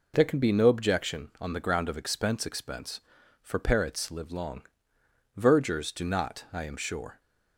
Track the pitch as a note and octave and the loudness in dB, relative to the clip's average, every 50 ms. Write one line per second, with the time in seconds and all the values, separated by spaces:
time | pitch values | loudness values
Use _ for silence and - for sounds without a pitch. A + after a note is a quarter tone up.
0 | _ _ - - D#3 - - C#3+ B2+ A2+ G2+ G#2 A2 A#2+ B2 A2+ A2+ G#2+ F#2+ F2 | _ _ 4 4 4 4 2 2 2 4 4 8 6 6 6 6 2 2 2 2
1 | - - - D#2 D2 - _ - E2 F2 E2+ F2 - F#2+ F2+ E2+ E2+ E2 D2+ D2+ | -2 -6 -8 -8 -12 -14 _ -10 -8 -6 -6 -4 0 2 2 2 0 -2 -6 -6
2 | D2+ - - - - G#2 A2+ A2 - - - - - - C2 C2 - - - - | -6 -8 -4 -2 -2 -2 -2 -2 -6 -8 -8 -10 -10 -10 -12 -10 -10 -12 -14 -14
3 | _ _ _ _ _ _ _ _ _ - - - - - B2+ A2 F2+ D#2+ - - | _ _ _ _ _ _ _ _ _ -6 -6 -2 2 2 2 2 2 -2 -4 -8
4 | - - E2 E2 D#2+ E2 F2 F2 F2 D#2 C#2 C#2 _ - _ _ _ _ _ _ | -8 -8 -8 -10 -8 -8 -6 -6 -6 -6 -8 -12 _ -20 _ _ _ _ _ _
5 | _ _ _ _ _ _ _ G2+ G#2+ B2 D3+ D3+ C3+ - E2+ D#2 D2 - - - | _ _ _ _ _ _ _ 2 6 6 6 6 4 0 -4 -4 -4 -8 -8 -6
6 | F2+ F2 F#2+ F#2+ E2 - - - - - - F2 D#2+ D2+ C#2 - - - F#2 D2+ | -4 -2 -2 -2 -2 -4 -8 -16 -16 -10 -8 -8 -8 -8 -8 -8 -8 -8 -6 -8
7 | A#1 - - _ _ _ _ _ _ _ _ | -10 -12 -16 _ _ _ _ _ _ _ _